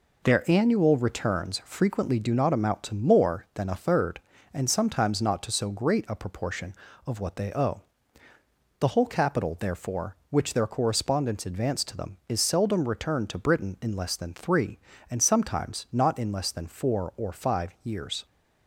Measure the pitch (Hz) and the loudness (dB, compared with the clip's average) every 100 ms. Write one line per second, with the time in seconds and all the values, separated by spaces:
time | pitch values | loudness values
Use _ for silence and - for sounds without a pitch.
0 | _ _ - 123 - 180 233 226 156 143 | _ _ 4 4 6 4 6 6 6 6
1 | 117 - 117 92 95 - - - - - | 2 0 0 0 -2 -8 -10 0 0 2
2 | - 120 113 120 147 131 107 - - 104 | 0 0 2 2 2 2 0 -2 -4 -2
3 | 131 220 90 82 - - 95 92 - 175 | 4 6 6 0 -8 -6 -4 -2 0 2
4 | 87 - _ - _ 147 127 - 226 - | 0 -6 _ -20 _ -4 -2 0 0 2
5 | 107 104 110 92 - - 104 101 131 220 | 0 2 0 0 -4 -4 -4 -2 0 0
6 | - 107 90 - 90 - 92 - - - | -2 -8 -8 -6 -6 -6 -10 -14 -20 -14
7 | - 110 95 - 101 131 123 - _ _ | -10 -6 -6 -4 -4 0 0 -2 _ _
8 | _ _ - _ _ _ _ _ 139 - | _ _ -20 _ _ _ _ _ 2 2
9 | 240 - 143 - 90 85 101 87 - 92 | 0 2 0 0 -2 -2 -4 -4 -4 -4
10 | 90 - _ 143 - 123 107 - 117 107 | -6 -10 _ 0 2 0 0 0 0 0
11 | - 139 127 107 92 90 127 147 - 92 | 0 0 0 -4 -6 -2 -2 -2 -6 -6
12 | 85 98 - 113 - 165 208 202 123 107 | -10 -12 -6 -2 0 2 2 2 0 -2
13 | - 147 104 90 143 165 98 92 117 98 | -2 -2 -2 -2 2 2 0 -4 -4 -4
14 | 90 - 85 85 - 175 98 113 - - | -4 -6 -8 -8 0 0 0 -8 -20 -20
15 | - 120 - 226 - 87 - - - 120 | -8 0 2 2 2 -4 -4 -10 -4 2
16 | 143 143 110 98 92 - 85 - 139 107 | 2 2 -4 -4 -4 -6 -10 -4 0 0
17 | 85 - 104 - 131 98 87 - 117 101 | -2 -6 -8 -2 -2 0 -4 -8 -8 -8
18 | 71 - - _ _ _ | -6 -10 -10 _ _ _